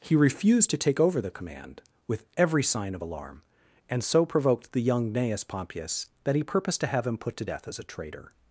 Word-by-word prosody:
He 160 - +1
refused 205 - +6
to 150 - 0
take 145 -1 +1
over 160 -4 +4
the 95 -4 -7
command, 75 -7 -14 0.3
with 110 -1 -5
every 160 -5 +3
sign 100 -7 -1
of 90 - -10
alarm, 75 -4 -11 0.5
and 125 -1 -2
so 165 +7 +4
provoked 140 -7 +1
the 125 - 0
young 120 -3 0
Gnaeus 110 -4 -1
Pompeius 95 -4 -6 0.2
that 140 - 0
he 150 - +2
purposed 190 +2 -1
to - - +1
have 125 -3 -1
him 120 -2 -2
put - - -8
to - - -6
death - - -8
as - - -9
a - - -10
traitor. 75 - -13
125 Hz, 220 wpm, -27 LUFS, 100-155 Hz, 0.5 s, refused